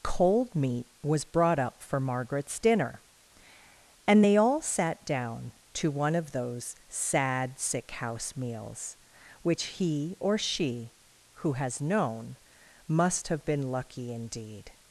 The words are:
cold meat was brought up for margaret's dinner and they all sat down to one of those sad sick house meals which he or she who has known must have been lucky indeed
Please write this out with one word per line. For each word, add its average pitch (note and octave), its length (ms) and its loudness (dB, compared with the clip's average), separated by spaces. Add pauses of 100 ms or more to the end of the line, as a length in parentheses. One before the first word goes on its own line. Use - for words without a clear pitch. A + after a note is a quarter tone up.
cold G#3+ 520 2
meat B2+ 320 0 (160)
was D3 220 0
brought E3+ 340 4
up B2 220 -4
for - 180 -2
margaret's C3 600 -4
dinner A3 420 2 (1040)
and G#3 160 10
they G#3 160 8
all B3 240 4
sat - 440 -2
down B2 480 -4 (220)
to E3 160 0
one D3 240 0
of D#3+ 160 -2
those B2 440 -6 (140)
sad C3 720 0
sick - 320 -4
house A#2 440 -8
meals A2+ 600 -8 (460)
which E3+ 220 0
he E3 540 -2
or G#3 180 2
she A#2+ 540 -4 (440)
who D#3 180 -2
has C3 280 -4
known B2+ 560 -2 (500)
must E3+ 420 2
have D#3 180 -2
been C#3+ 260 -2
lucky B2+ 400 -6
indeed A2 600 -10 (200)